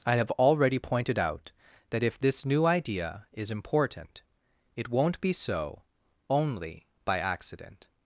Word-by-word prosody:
I 120 Hz, 0 st, +4 dB
have 115 Hz, -2 st, +1 dB
already 130 Hz, 0 st, +5 dB
pointed 120 Hz, 0 st, -1 dB
out -, -, -2 dB, 0.4 s
that 115 Hz, 0 st, -1 dB
if 115 Hz, -, 0 dB
this 135 Hz, +1 st, +1 dB
new 145 Hz, +4 st, +3 dB
idea 110 Hz, -, 0 dB
is 110 Hz, 0 st, -6 dB
important 130 Hz, +6 st, -2 dB, 0.5 s
it 115 Hz, 0 st, -6 dB
won't 140 Hz, +9 st, +2 dB
be 190 Hz, -1 st, +1 dB
so -, -, -3 dB, 0.5 s
only 115 Hz, -, -1 dB, 0.2 s
by -, -, +1 dB
accident. -, -, -6 dB
130 Hz, 140 wpm, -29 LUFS, 115-145 Hz, 0.5 s, already